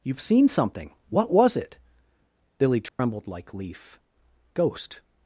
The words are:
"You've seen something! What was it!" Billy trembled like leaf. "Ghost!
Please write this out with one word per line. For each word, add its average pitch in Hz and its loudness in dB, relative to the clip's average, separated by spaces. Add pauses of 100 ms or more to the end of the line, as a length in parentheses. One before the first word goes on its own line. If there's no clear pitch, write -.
"You've 135 -6
seen 262 4
something! 98 -2 (180)
What 226 0
was 220 4
it!" - -8 (800)
Billy 127 0
trembled 113 -6
like 90 -14
leaf. 95 -14 (540)
"Ghost! - -4 (240)